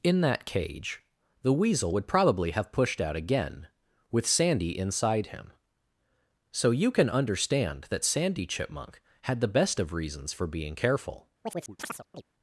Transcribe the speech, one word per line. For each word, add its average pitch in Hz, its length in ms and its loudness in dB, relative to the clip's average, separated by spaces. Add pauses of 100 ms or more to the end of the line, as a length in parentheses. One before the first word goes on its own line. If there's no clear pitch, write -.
In 180 180 4
that 139 240 2
cage - 580 -4 (400)
the 131 100 4
weasel 165 400 2
would 202 140 0
probably 101 440 4
have 101 220 -2
pushed - 280 0
out 78 140 -2
again, 80 540 -2 (420)
with 117 160 0
Sandy 120 500 2
inside 107 500 0
him. - 260 -16 (1000)
So - 200 2
you 175 200 2
can 160 180 4
understand 107 800 0
that 95 140 -2
Sandy 165 420 -2
Chipmunk - 560 -8 (220)
had 127 160 -2
the 120 80 2
best 143 320 2
of 82 140 -2
reasons 73 400 -6
for 90 140 -4
being 78 280 -6
careful. - 540 -2 (1120)